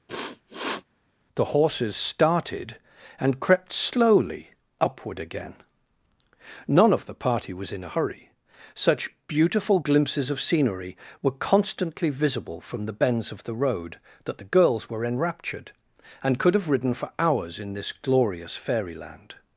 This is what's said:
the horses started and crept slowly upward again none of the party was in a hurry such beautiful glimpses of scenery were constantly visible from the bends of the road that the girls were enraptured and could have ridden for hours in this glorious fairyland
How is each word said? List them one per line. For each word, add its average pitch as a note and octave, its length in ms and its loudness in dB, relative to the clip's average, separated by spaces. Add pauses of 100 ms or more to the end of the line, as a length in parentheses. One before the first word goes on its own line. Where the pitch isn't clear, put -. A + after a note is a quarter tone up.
(1400)
the A#2+ 100 2
horses C#3+ 480 0
started - 800 0 (420)
and C3+ 220 0
crept - 360 2
slowly G#3+ 760 2 (280)
upward G2+ 400 -2
again E2 360 -8 (1080)
none F3+ 280 6
of G#2+ 120 -2
the - 80 -12
party A#2+ 380 -2
was F#2 200 -8
in F#2 120 -8
a F2 60 -10
hurry - 420 -4 (420)
such - 360 0 (180)
beautiful E3+ 520 2
glimpses C#3+ 520 2
of C#3 120 -4
scenery F#2+ 560 -2 (260)
were C3+ 80 2
constantly F3 800 0
visible B2+ 520 -2
from G#2+ 240 -6
the G#2 80 -6
bends A#2+ 380 0
of - 140 -14
the A#2 100 -6
road G#2 440 -4 (260)
that - 120 -6
the G2 140 -14
girls D3+ 380 4
were A2+ 160 -4
enraptured B2 680 -4 (520)
and C3 180 2
could F3+ 160 4
have F#3 140 0
ridden B2+ 240 2
for - 240 -6
hours G#2+ 420 0
in G2+ 140 -6
this G2 180 -6
glorious G#2+ 640 0
fairyland E2 800 -6 (220)